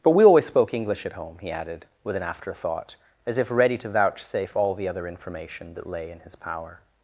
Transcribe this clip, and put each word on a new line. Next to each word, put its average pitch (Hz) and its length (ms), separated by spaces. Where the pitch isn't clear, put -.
But 160 80
we 190 120
always 180 220
spoke - 280
English 104 320
at 90 80
home," 82 260
he 90 120
added 82 340
with 101 120
an 92 80
afterthought, 85 720
as 120 120
if 123 140
ready 123 260
to 110 120
vouchsafe 101 640
all 101 180
the 95 140
other 87 200
information 85 680
that - 120
lay 85 240
in 85 100
his - 160
power. 82 440